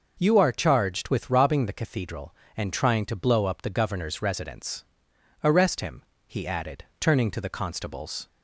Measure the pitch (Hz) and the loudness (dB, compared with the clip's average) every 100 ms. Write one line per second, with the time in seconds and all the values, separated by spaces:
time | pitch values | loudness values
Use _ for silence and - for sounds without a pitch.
0 | _ - 185 220 147 - 165 135 98 90 | _ 0 4 6 4 4 4 4 2 -4
1 | - 127 - 127 135 147 107 - 110 107 | -2 -2 2 4 4 2 0 -4 -6 -6
2 | 87 78 71 _ _ - 101 - 131 113 | -6 -8 -12 _ _ -6 -4 2 2 2
3 | 104 101 123 117 95 92 110 92 92 95 | 0 -2 2 2 2 -2 -4 -2 -2 -2
4 | 80 - 104 92 73 58 - - _ _ | -6 -4 -4 -4 -8 -10 -12 -12 _ _
5 | _ _ _ _ 151 160 185 - 85 - | _ _ _ _ 2 4 2 0 -8 -10
6 | _ _ _ 110 80 87 80 71 - _ | _ _ _ -8 -4 -6 -6 -12 -18 _
7 | - 139 113 107 92 - 92 - 87 67 | 2 4 2 -2 -6 -6 -6 -6 -8 -8
8 | 76 - - _ | -10 -10 -14 _